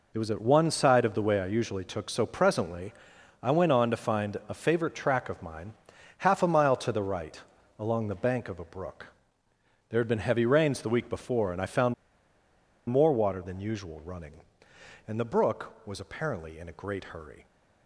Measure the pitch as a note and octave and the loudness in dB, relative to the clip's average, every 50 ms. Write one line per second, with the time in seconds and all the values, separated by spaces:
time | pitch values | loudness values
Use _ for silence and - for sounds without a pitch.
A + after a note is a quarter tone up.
0 | _ _ _ A2 A2 G#2 G#2+ E2+ G#2+ A#2 C#3+ D3+ E3 D#3+ - - - C#3 B2+ B2 | _ _ _ -6 -4 -4 -4 -2 4 6 6 6 6 4 2 4 6 8 8 8
1 | A#2 A2+ G2 A2 G2+ G#2+ G#2 G2 F#2 F#2 G#2 A#2 A2+ - G2+ F#2+ F2+ - - A2 | 6 4 0 0 2 2 2 2 0 0 0 -2 -2 -2 -6 -8 -8 -6 -8 -8
2 | G2+ - - - A2 - - - F3+ G3 F3 - G2+ E2 F2 F2 F#2 G#2 - - | -8 -4 -2 -2 -2 -2 2 2 2 2 4 0 -4 -4 -6 -10 -12 -12 -14 -18
3 | - - - - - - _ _ - A#2+ D3 E3+ F3+ E3 C#3 A#2+ A#2+ A#2 A#2 - | -20 -20 -20 -20 -20 -20 _ _ -2 2 2 4 4 4 4 4 4 2 0 -2
4 | - A#2+ A2 G#2 G#2 G2+ G2+ G2 - - G2+ - - D3+ D#3+ E3+ E3 D3+ - - | -2 -2 -2 0 -2 -4 -6 -8 -10 -10 -12 -2 0 2 2 2 0 -4 -6 -2
5 | - D3 C3+ B2+ - - F2+ - F#2+ E2 D#2+ D#2+ F2 G#2+ - _ _ - - - | -2 0 0 0 -2 -6 -10 -10 -10 -12 -12 -12 -14 -14 -16 _ _ -20 -20 -20
6 | - - - _ - G#3 G3 - F#3 F3 E3 D3+ D3 C#3 B2+ - - B2+ G#2+ G#2+ | -20 -20 -18 _ 2 2 4 4 2 4 4 4 6 4 4 2 0 -2 -2 -2
7 | G2 G2 G2 F2 D#2+ D#2 - - - _ _ _ _ _ _ - A2 A2 A2+ A2+ | -2 -2 -4 -4 -6 -10 -14 -18 -20 _ _ _ _ _ _ -8 -4 -2 -2 -2
8 | A2 G#2 G2 F2+ - B2 B2+ B2 A2 - F#2 F2 F2 - - F#2+ F#2 C#2+ - _ | -2 -4 -4 0 0 0 0 0 -4 -8 -10 -12 -12 -14 -12 -12 -12 -12 -12 _
9 | - - _ _ _ _ _ _ _ _ _ _ _ _ _ _ _ _ A2+ A#2 | -20 -20 _ _ _ _ _ _ _ _ _ _ _ _ _ _ _ _ -2 0
10 | A#2+ A2+ A#2+ G2+ F2+ B2 A#2 A#2 A#2 A#2 C3+ D#3 D#3+ D3 B2+ - - A2 A2+ A#2+ | 0 0 -2 -2 0 0 2 2 4 4 4 4 4 4 0 -2 -2 0 0 0
11 | - - - - - - B2+ A#2 G#2 F#2 F2 F2+ F#2+ - - C#3 B2 B2 A#2+ _ | 0 -2 -10 -10 -6 -2 -2 0 0 0 -2 -4 -4 -2 0 0 2 2 0 _
12 | _ _ _ _ _ _ _ _ _ _ _ _ _ _ _ _ _ A#2+ A#2+ C3+ | _ _ _ _ _ _ _ _ _ _ _ _ _ _ _ _ _ 0 2 4
13 | D#3 D#3+ C#3+ A2+ G#2+ G2 F#2 F#2 F2+ F#2+ F#2 F#2+ G2+ G#2+ A2 G2+ F#2 E2+ D#2 D2+ | 4 4 4 2 0 0 0 -4 -8 -10 -10 -8 -6 -6 -6 -6 -8 -12 -14 -14
14 | D2+ F2 F2+ F2+ D#2+ D2 C#2+ - - _ _ _ _ _ - - - - - - | -12 -12 -12 -12 -12 -16 -18 -20 -20 _ _ _ _ _ -20 -20 -20 -20 -20 -18
15 | _ - G#2+ A2+ A#2 A2+ D#3+ G#3+ G#3 A#2+ A2 - - - - - - G#2 G2 F#2+ | _ -8 -4 -4 -4 0 0 2 2 2 0 -4 -10 -16 -16 -18 -14 -12 -12 -12
16 | G2 _ - - D#3 D#3 A#2+ F2 D#2+ D#2+ D#2+ D#2 F2 E2+ D#2+ - - G2+ G2+ F#2+ | -12 _ -10 -6 -4 -4 -4 -6 -8 -12 -14 -12 -14 -14 -14 -10 -6 -6 -6 -6
17 | - - - E2+ D#2 D2 A#1 - - _ _ _ _ _ _ _ _ | -8 -10 -14 -14 -14 -16 -20 -20 -20 _ _ _ _ _ _ _ _